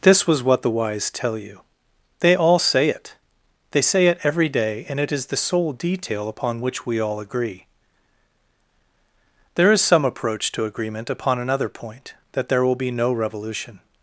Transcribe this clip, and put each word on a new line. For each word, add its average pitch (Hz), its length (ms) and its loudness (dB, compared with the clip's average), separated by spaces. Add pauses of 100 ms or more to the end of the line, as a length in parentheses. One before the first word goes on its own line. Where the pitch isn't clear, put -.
This 190 240 6
was 151 160 2
what 127 220 2
the 123 80 0
wise 110 400 -4
tell 113 280 -4
you; 101 220 -14 (600)
they 175 140 6
all 175 240 4
say 151 320 2
it; - 260 -6 (580)
they 143 80 4
say 180 260 4
it 175 160 2
every 156 260 2
day, 113 400 -2
and 139 120 -4
it 143 100 -2
is 139 160 -4
the 135 100 -6
sole 175 360 -2
detail 123 560 -4
upon 117 320 -4
which 127 260 -4
we 117 140 -2
all 107 180 -2
agree. 107 480 -6 (1900)
There 185 180 6
is 202 80 4
some 156 240 4
approach 113 480 -4
to 110 120 -2
agreement 110 460 -6
upon 127 280 -2
another 127 300 -2
point: - 460 -14 (180)
that 127 140 -4
there 127 160 2
will 127 140 2
be 127 160 -4
no 120 200 0
revolution. 110 680 -6 (220)